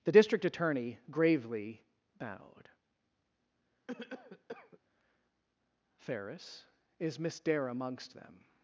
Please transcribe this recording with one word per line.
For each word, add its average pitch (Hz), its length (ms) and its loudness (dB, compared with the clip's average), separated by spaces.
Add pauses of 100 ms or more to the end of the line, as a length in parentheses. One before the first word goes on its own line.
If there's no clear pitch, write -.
The 175 80 2
District 208 360 8
Attorney 139 540 -2 (120)
gravely 117 720 0 (360)
bowed. 101 500 -14 (3250)
"Ferris, 123 720 -10 (340)
is 160 180 -4
Miss 165 220 -6
Dare 151 260 0
amongst 127 480 -8
them?" - 320 -20 (200)